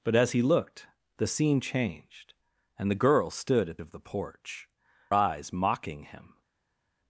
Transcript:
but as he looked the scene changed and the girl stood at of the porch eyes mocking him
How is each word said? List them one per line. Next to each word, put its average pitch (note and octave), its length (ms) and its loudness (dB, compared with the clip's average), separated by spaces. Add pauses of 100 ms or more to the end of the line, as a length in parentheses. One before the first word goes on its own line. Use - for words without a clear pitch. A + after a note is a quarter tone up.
but A2+ 120 0
as A#2+ 160 4
he A#2+ 100 2
looked C3+ 460 0 (300)
the A2 100 0
scene D3 340 2
changed G#2+ 720 -6 (460)
and G2+ 100 -2
the G#2 60 2
girl A#2 340 4
stood A2 400 0
at E2 100 -12
of D#2+ 100 -14
the - 80 -16
porch - 720 -10 (420)
eyes F2+ 400 0
mocking F#2 520 -2
him - 320 -20 (720)